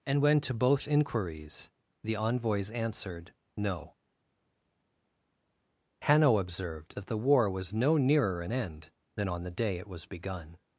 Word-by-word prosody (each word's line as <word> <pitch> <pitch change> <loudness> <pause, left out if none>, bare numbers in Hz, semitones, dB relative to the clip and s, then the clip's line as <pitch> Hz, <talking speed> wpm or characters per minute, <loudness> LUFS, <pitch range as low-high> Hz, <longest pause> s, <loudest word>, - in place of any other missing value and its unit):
And 140 0 +2
when 145 +1 +5
to 130 -2 -2
both 125 +5 +3
inquiries 95 - -1 0.3
the 110 0 -1
envoys 110 -2 0
answered, 105 -7 -5 0.2
"No," 95 -6 -3 2.1
Hanno 145 -6 +6
observed 90 -3 -5
that 100 - -8
the 110 - -2
war 125 -1 +4
was 95 0 -5
no 135 +9 +3
nearer 130 - +3
an 85 +7 -4
end 80 -11 -4 0.2
than 100 -2 -1
on 85 -1 -4
the 90 - -6
day 95 -1 -1
it 95 - -10
was 85 -4 -10
begun. 85 -3 -8
105 Hz, 145 wpm, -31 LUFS, 90-125 Hz, 2.1 s, Hanno